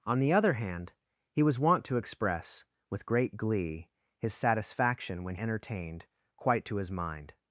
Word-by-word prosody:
On 120 +4 +1
the 140 +5 +4
other 205 -2 +6
hand, 95 -6 -6 0.4
he 150 - +4
was 150 -4 +4
wont 165 +5 +5
to 125 - -1
express, 115 - -3 0.2
with 100 - -7
great 120 -2 +1
glee, 90 -7 -2 0.3
his 115 -3 -3
satisfaction 115 -4 +1
when 90 0 -6
entertained 100 -6 -5 0.3
quite - - +2
to - - -5
his 95 -2 -3
mind. 80 -5 -6
110 Hz, 160 wpm, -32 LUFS, 90-125 Hz, 0.4 s, other